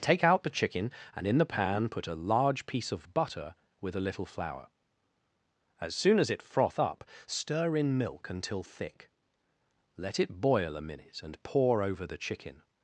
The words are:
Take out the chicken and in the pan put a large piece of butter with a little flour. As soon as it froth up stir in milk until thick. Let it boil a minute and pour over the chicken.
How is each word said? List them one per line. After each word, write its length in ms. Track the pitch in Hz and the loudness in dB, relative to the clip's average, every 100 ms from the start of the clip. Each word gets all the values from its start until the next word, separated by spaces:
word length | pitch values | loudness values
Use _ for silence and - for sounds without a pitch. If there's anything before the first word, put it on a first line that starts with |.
Take 220 | - - | 4 6
out 200 | 170 185 | 6 4
the 60 | 151 | 2
chicken 420 | - 107 90 113 - - | -2 0 0 -4 -6 -14
and 120 | - 92 | -4 2
in 100 | 127 | 4
the 80 | |
pan 420 | 165 110 95 101 113 | 4 2 0 0 -2
put 200 | - 85 | -4 -6
a 80 | |
large 500 | 82 87 113 139 139 | -6 2 4 4 0
piece 260 | - 127 - | -4 -6 -4
of 220 | 95 - | -8 -4
butter 420 | - 160 - 78 - _ _ | -2 -2 -6 -12 -14 _ _
with 160 | 95 | -6
a 60 | 95 | -2
little 240 | 95 95 | -2 -4
flour. 420 | 92 - 82 67 - _ _ _ _ _ _ _ _ _ _ _ | -8 -6 -6 -6 -12 _ _ _ _ _ _ _ _ _ _ _
As 160 | 85 | -8
soon 240 | - 185 214 | 2 4 6
as 100 | 131 | 4
it 120 | 104 | 0
froth 380 | - - 113 - | -2 0 2 2
up 240 | 110 - - - | -2 -2 -16 -20
stir 500 | - - - 156 170 | -10 -8 -4 -2 0
in 220 | 156 143 131 | 2 2 2
milk 320 | 110 71 - | 0 -4 -8
until 340 | 92 - 101 | -6 -4 -6
thick. 480 | 90 - 80 _ - _ _ _ _ _ _ _ _ - | -6 -10 -10 _ -20 _ _ _ _ _ _ _ _ -10
Let 220 | 92 - | -6 -2
it 220 | - 92 | -2 0
boil 340 | 135 117 85 76 | 4 4 2 -4
a 60 | |
minute 400 | 78 71 - - | -8 -10 -14 -14
and 180 | 80 73 | -12 -12
pour 400 | - 143 127 113 | -2 2 4 2
over 220 | 98 92 85 | 0 -4 -8
the 120 | 80 | -8
chicken. 440 | - - - 69 _ _ | -8 -8 -10 -18 _ _